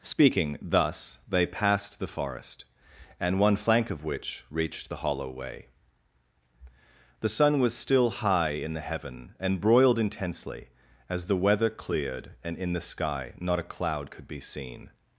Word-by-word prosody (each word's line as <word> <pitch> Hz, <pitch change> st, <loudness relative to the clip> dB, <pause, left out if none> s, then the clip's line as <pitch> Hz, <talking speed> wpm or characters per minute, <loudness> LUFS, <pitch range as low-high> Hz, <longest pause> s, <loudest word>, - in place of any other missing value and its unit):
Speaking 75 Hz, -1 st, +4 dB
thus -, -, +1 dB
they 90 Hz, -1 st, +3 dB
passed 100 Hz, +1 st, 0 dB
the -, -, -4 dB
forest, 65 Hz, -3 st, -7 dB, 0.5 s
and 90 Hz, +2 st, 0 dB
one 105 Hz, 0 st, +5 dB
flank 115 Hz, +3 st, +2 dB
of 75 Hz, -, -6 dB
which 80 Hz, -, -5 dB
reached 80 Hz, 0 st, -4 dB
the -, -, -6 dB
hollow 70 Hz, -2 st, -3 dB
way. 65 Hz, 0 st, -10 dB, 1.5 s
The 110 Hz, -, 0 dB
sun 145 Hz, +7 st, +5 dB
was 120 Hz, -3 st, +3 dB
still 125 Hz, 0 st, +4 dB
high 95 Hz, -9 st, +1 dB
in 75 Hz, +2 st, -4 dB
the 80 Hz, -, -5 dB
heaven 70 Hz, -6 st, -8 dB
and 95 Hz, -1 st, -1 dB
broiled 120 Hz, +2 st, +6 dB
intensely, 95 Hz, -, -4 dB, 0.4 s
as 90 Hz, -1 st, -4 dB
the 100 Hz, -, +2 dB
weather 105 Hz, +4 st, +3 dB
cleared 65 Hz, -10 st, -5 dB
and 85 Hz, 0 st, -6 dB
in 90 Hz, -2 st, -3 dB
the 85 Hz, -, -2 dB
sky 75 Hz, -6 st, +1 dB
not 90 Hz, 0 st, 0 dB
a -, -, -5 dB
cloud 80 Hz, -4 st, -4 dB
could -, -, -16 dB
be 75 Hz, -, -9 dB
seen. 65 Hz, -2 st, -5 dB
90 Hz, 160 wpm, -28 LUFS, 75-105 Hz, 1.5 s, broiled